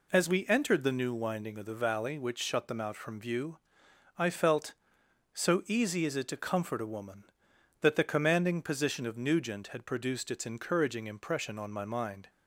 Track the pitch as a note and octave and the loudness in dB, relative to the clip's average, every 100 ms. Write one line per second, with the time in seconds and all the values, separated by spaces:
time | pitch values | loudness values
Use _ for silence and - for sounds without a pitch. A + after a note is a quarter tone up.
0 | _ F#3 E3 F#3 F#3+ G#3+ - F3+ C3+ B2+ | _ 2 4 0 4 2 4 4 4 2
1 | B2+ A#2 A2+ A2 G#2+ G#2+ G#2 A2 A#2 A2 | 0 0 -2 -2 -6 -8 -8 0 2 2
2 | A#2+ D3+ B2 A#2+ - B2 - A2+ G#2+ G#2+ | -2 -4 -4 -4 -2 -2 -2 -4 -4 -6
3 | - A2 A2+ A#2+ D3+ E3 _ _ _ _ | -10 -10 -4 -4 -4 -10 _ _ _ _
4 | _ - F3 F3 E3 D#3 - - _ _ | _ -2 0 4 4 4 0 -16 _ _
5 | _ _ _ - - F3+ - A3 A3 F3 | _ _ _ 0 4 4 2 0 2 2
6 | D#3+ C3+ B2+ C#3 - F3+ E3+ A#2+ A2 G#2+ | 0 0 -4 -6 0 0 2 -4 -4 -6
7 | G2 G2 - _ _ _ _ _ D#3 D#3+ | -10 -16 -20 _ _ _ _ _ 4 4
8 | D#3+ D3+ D3+ E3+ F3 F3 - C#3 C#3+ - | 2 4 4 4 4 0 -2 0 0 0
9 | A#2 A2+ C3 E3 A#2 G2+ G2+ A#2+ - B2+ | -4 -2 2 2 0 -8 -8 -12 -6 -4
10 | B2+ B2+ - A#2+ A#2+ A2+ - F3 C#3+ A2+ | -2 -4 -4 -6 -6 -8 -2 2 2 0
11 | G#2+ G#2+ - D#3+ - G#2+ G#2 G#2 G2+ A#2+ | -8 -10 -4 -4 -4 -6 -6 -6 -4 -4
12 | A2 G2 F#2+ _ | -4 -8 -18 _